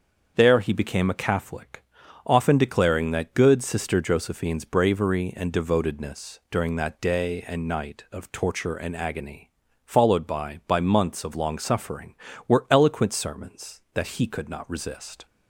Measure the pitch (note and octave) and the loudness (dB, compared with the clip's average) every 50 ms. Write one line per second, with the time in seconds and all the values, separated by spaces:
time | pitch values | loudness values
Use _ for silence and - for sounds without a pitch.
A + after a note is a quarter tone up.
0 | _ _ _ _ _ _ _ - A#2 B2 B2+ A#2+ G2+ - G#2+ G2+ G2+ - - F#2+ | _ _ _ _ _ _ _ 6 8 8 8 6 4 0 -2 -2 -2 -2 0 0
1 | F2+ F#2+ F#2 - - - G2+ F#2 - - - - - _ - - _ _ _ _ | 0 0 0 -2 -2 -2 -2 -2 -4 -8 -16 -16 -16 _ -20 -20 _ _ _ _
2 | - - - - _ - C3+ B2+ - - C#3+ C3+ C3+ B2+ - - F2+ E2+ D#2+ D#2+ | -20 -20 -20 -14 _ 4 4 4 6 6 4 4 4 2 4 4 4 4 4 2
3 | E2 D#2+ E2 D#2+ E2 _ _ - B2+ C#3 C#3 A#2+ - - - G#2+ - - G#2+ F#2 | 2 0 -2 -2 -4 _ _ 4 6 6 6 4 2 -4 -4 -4 -2 0 0 0
4 | E2+ - F2 D#2+ - - - - - E2+ E2 D#2+ D2+ _ - F#2 F2+ G2 G2+ G2+ | 2 2 0 0 0 -6 -8 -6 -4 -4 -4 -4 -6 _ 0 2 2 2 2 2
5 | G#2 F#2+ F#2 F2+ F2+ F2+ - - F#2 F2 E2 F2+ D#2+ E2 E2+ E2 D#2+ D#2+ D2 D2 | 0 0 0 -2 -2 -6 -6 -6 -6 -2 -2 -2 0 2 0 2 2 -2 -4 -6
6 | D2+ C#2+ C#2 - - - - _ _ _ - F2 E2+ E2 E2 D#2+ D#2 D#2 - _ | -10 -12 -10 -14 -16 -18 -18 _ _ _ -4 -2 -2 -2 -2 -2 -4 -4 -6 _
7 | - F2 F2 F2 F2 F2 F2 F2 - - F2 E2+ E2 D#2+ D#2+ D#2 D2 D2 C#2+ - | -2 -2 0 0 -2 -4 -6 -8 -8 -10 -8 -8 -6 -4 -6 -6 -6 -10 -14 -20
8 | - _ - F#2+ - - - - - F#2 - - - F2+ D#2+ E2 D#2+ F2 E2+ E2 | -20 _ -14 -14 -14 -14 -8 -4 -4 -4 -4 -4 -6 -6 -8 -6 -8 -10 -8 -6
9 | E2 D#2+ D#2+ E2 C#2+ D2 D2 - - _ _ _ _ _ _ _ _ - - B2 | -6 -6 -6 -8 -12 -12 -16 -20 -20 _ _ _ _ _ _ _ _ 0 4 4
10 | A#2+ A2+ G2 E2+ D#2+ - D#2+ D2+ D2 D2 D2+ E2+ _ - F2+ F2 F2 F#2 G2+ G#2+ | 6 6 4 2 0 -4 -6 -6 -6 -8 -12 -14 _ -2 0 0 2 2 2 2
11 | F#2+ E2+ - - - D#2 D2+ D#2+ D#2 D2+ D#2 D2+ - - A#2 A2+ - - D2+ D2 | 2 0 -4 -8 -10 -8 -6 -4 -4 -4 -4 -6 -2 -2 -2 -4 -4 -10 -12 -12
12 | - - _ _ - - - - - - A#2+ B2+ - _ C3+ C#3 D3 D3+ - - | -12 -18 _ _ -20 -20 -20 -18 2 2 2 2 4 _ 4 6 6 4 4 0
13 | A2+ G2 - - - D#2 D2 - - - _ - - - - _ _ _ _ F2+ | -2 -2 0 -6 -6 -6 -8 -10 -16 -18 _ -20 -20 -20 -20 _ _ _ _ -6
14 | - - - - - - - - D#2 D#2 D#2+ D2+ D2+ - E2+ D#2 - - - - | -6 -6 -4 -4 -4 -4 -4 -10 -8 -8 -12 -12 -10 -10 -10 -8 -8 -10 -12 -12
15 | - - - - - _ _ _ _ | -16 -18 -18 -20 -20 _ _ _ _